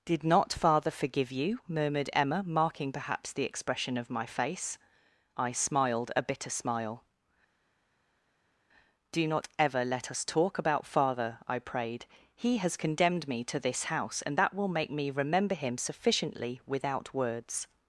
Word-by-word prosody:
"'Did 165 -2 0
not 165 +1 +6
father 160 -2 +5
forgive 140 -4 -1
you?' 160 - -1
murmured 150 -4 0
Emma, 145 +7 +3
marking 160 -4 +1
perhaps 145 +1 -5
the - - -1
expression 125 -1 -2
of 120 +1 -6
my 115 -2 -3
face. - - -3 0.6
"I 125 -1 -1
smiled 125 -2 +2
a - - +5
bitter 135 -1 -5
smile. 115 -1 -3 2.1
"'Do 165 -1 +2
not 155 -1 0
ever 130 -5 +4
let 125 -1 -3
us - - -2
talk 170 +4 +2
about 150 -3 +2
father,' 125 -5 +1
I 125 -1 -2
prayed. 120 -2 -5 0.3
'He 245 +1 +1
has 175 -6 0
condemned 165 -1 +2
me 120 -2 -3
to 150 - -3
this 125 -1 0
house, 160 -1 -2
and 145 - -3
that 195 0 +5
will 200 +1 -1
make 160 -6 -1
me 145 0 -2
remember 175 +9 +2
him 130 -8 -3
sufficiently 150 - 0
without 135 0 -3
words.' 120 -3 -2
145 Hz, 155 wpm, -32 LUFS, 125-160 Hz, 2.1 s, not